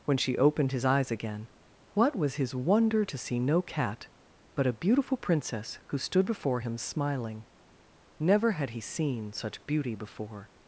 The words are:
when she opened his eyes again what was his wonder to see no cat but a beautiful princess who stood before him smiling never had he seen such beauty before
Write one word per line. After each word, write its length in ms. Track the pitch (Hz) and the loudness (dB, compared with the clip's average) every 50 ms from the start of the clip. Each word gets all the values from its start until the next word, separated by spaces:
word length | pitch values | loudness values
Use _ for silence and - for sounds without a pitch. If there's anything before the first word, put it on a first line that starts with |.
| _ | _
when 120 | - 139 | 2 2
she 200 | 127 - - 123 | 2 2 0 2
opened 340 | - 131 151 147 - 139 127 | 6 6 6 6 4 0 0
his 140 | 123 123 120 | 0 0 2
eyes 260 | 131 135 139 131 - | 2 2 2 2 0
again 380 | 117 107 - 110 107 104 110 - - - - - - _ - - - | -2 -4 -4 -6 -6 -8 -10 -12 -16 -20 -20 -20 -20 _ -20 -4 2
what 220 | 202 226 285 - | 2 2 2 2
was 200 | 214 151 139 - | 0 0 0 0
his 200 | - 135 120 - | 0 -2 -2 -2
wonder 480 | 127 127 156 202 226 226 220 214 214 208 | -2 2 2 4 4 4 4 2 2 0
to 140 | - - | 0 -4
see 220 | 123 - - 131 120 | -10 -4 -2 0 0
no 220 | 123 135 151 180 | 2 2 2 2
cat 460 | 185 - - 151 131 104 90 - - - - - - - - - - - - | 0 -2 -2 -2 -2 -2 -4 -8 -12 -20 -20 -20 -20 -20 -20 -20 -20 -8 -2
but 100 | - 135 | 0 0
a 80 | 131 120 | 0 0
beautiful 440 | - - 185 240 277 254 - 269 | 2 2 2 4 4 2 0 -4
princess 640 | - - - 175 151 - - - 107 107 - - - - | -2 2 0 0 0 0 -4 -6 -6 -8 -10 -12 -14 -8
who 100 | - - | -6 -6
stood 280 | - - - - 180 190 | -4 -4 0 2 2 2
before 360 | 196 220 - - 147 123 123 | 2 -2 -2 0 -2 0 0
him 180 | 127 120 117 | -2 -4 -6
smiling 680 | 113 - - - 151 143 143 139 131 117 110 110 110 107 - - - - - - - - - - - - - - - | -6 -8 -6 -4 -2 -2 0 -2 -2 -4 -6 -8 -10 -12 -16 -20 -20 -20 -20 -20 -20 -20 -20 -20 -20 -20 -20 -6 -2
never 340 | 151 170 202 208 214 226 | 4 4 4 4 4 2
had 180 | 190 151 143 123 | 0 0 -4 -4
he 100 | 113 117 | -4 -8
seen 520 | - - - - 160 147 127 117 107 104 | -8 -8 -4 -2 0 0 0 -2 -4 -6
such 320 | 104 - - 107 - - - | -8 -6 -6 -6 -8 -8 -4
beauty 300 | - 151 151 135 127 110 | -2 -2 0 0 -2 -4
before 560 | 101 107 - - - 107 110 110 101 101 - - - - | -6 -8 -12 -8 -10 -10 -8 -8 -14 -14 -16 -20 -20 -20